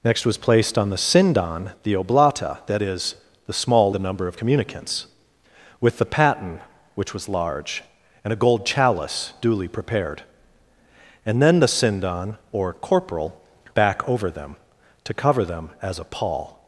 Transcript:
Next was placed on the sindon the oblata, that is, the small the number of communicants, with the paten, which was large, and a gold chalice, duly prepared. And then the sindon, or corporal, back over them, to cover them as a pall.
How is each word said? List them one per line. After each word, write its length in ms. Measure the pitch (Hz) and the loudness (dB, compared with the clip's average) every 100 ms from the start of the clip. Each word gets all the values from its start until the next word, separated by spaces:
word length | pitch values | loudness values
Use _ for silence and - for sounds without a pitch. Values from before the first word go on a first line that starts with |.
Next 220 | 117 113 | 2 2
was 120 | 120 - | 0 0
placed 400 | - 113 107 - | 4 4 4 0
on 120 | 101 | -2
the 80 | 95 | -2
sindon 720 | - 175 190 117 85 82 101 - | 2 4 4 2 0 -6 -10 -8
the 120 | 107 | -2
oblata, 600 | 98 95 131 147 - 76 - | -2 2 4 4 2 -8 -8
that 160 | - 104 | -4 -2
is, 340 | 101 90 - - _ _ | -2 -4 -8 -10 _ _
the 80 | - | -10
small 420 | - - 117 101 | -6 2 4 4
the 80 | 98 | 2
number 300 | 95 95 90 | -4 -4 -6
of 100 | - | -4
communicants, 720 | 113 143 98 87 - - - _ _ _ _ _ - _ | 0 0 0 -8 -10 -10 -10 _ _ _ _ _ -20 _
with 180 | 120 - | 0 2
the 80 | 113 | -2
paten, 520 | - 151 - 92 82 - _ _ - | 4 2 2 -8 -12 -18 _ _ -8
which 180 | 98 | -8
was 140 | 101 - | -8 -6
large, 560 | 92 85 71 78 - - _ _ _ | -4 -2 -4 -8 -12 -12 _ _ _
and 100 | 107 | -6
a 80 | 110 | 2
gold 240 | 123 117 - | 4 2 0
chalice, 680 | 143 127 92 73 - - - | 2 2 2 -4 -8 -10 -2
duly 280 | 117 107 90 | 0 0 -2
prepared. 540 | - - 113 80 76 - _ _ _ _ _ _ _ - _ | -8 -4 -4 -4 -8 -16 _ _ _ _ _ _ _ -20 _
And 160 | 110 113 | -2 4
then 200 | 151 175 | 6 6
the 80 | 131 | 4
sindon, 720 | - 117 101 92 87 98 104 _ | 4 0 0 -4 -4 -8 -10 _
or 220 | 104 92 | -4 -4
corporal, 600 | 85 - 185 185 85 78 - _ _ - | -6 0 0 0 -6 -6 -10 _ _ -4
back 340 | - 104 98 - | 2 2 2 -2
over 220 | 123 95 | -2 -2
them, 260 | 76 71 73 _ _ _ _ | -6 -14 -16 _ _ _ _
to 80 | - | -10
cover 320 | - 139 131 | 0 2 2
them 240 | 87 85 80 - | 0 -4 -10 -10
as 160 | 95 90 | -8 -8
a 60 | |
pall. 520 | - - 104 71 - - | -10 -6 -4 -4 -8 -18